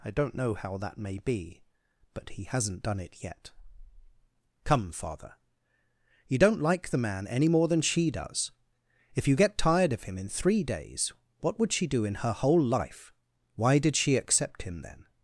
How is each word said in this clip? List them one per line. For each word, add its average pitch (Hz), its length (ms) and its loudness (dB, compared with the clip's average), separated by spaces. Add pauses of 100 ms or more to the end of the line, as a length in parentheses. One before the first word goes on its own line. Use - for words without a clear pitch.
'I 113 80 -8
don't 143 240 -2
know 123 180 -2
how 98 240 -6
that 98 200 -8
may 98 220 -6
be, 92 440 -6 (500)
but - 160 -12
he - 140 -10
hasn't 104 400 -4
done 101 160 -4
it - 240 -14
yet. - 280 -14 (1120)
Come, 107 300 2
father; - 400 -10 (960)
you 127 100 0
don't 190 240 6
like 165 280 0
the 151 80 0
man 101 300 -2
any 131 200 2
more 165 200 4
than 160 140 2
she 165 280 0
does. - 420 -6 (600)
If - 140 0
you 139 80 4
get 196 220 4
tired 170 340 4
of 110 120 -4
him 95 140 -10
in 95 120 -8
three 202 340 0
days, 67 480 -6 (300)
what 185 180 -2
would 226 120 2
she 175 160 0
do 123 180 0
in 101 100 -2
her 117 160 -2
whole 147 320 4
life?' 117 480 -2 (440)
'Why 127 220 4
did 147 200 2
she 139 180 2
accept - 460 0
him, 85 220 -10
then?' - 220 -18 (180)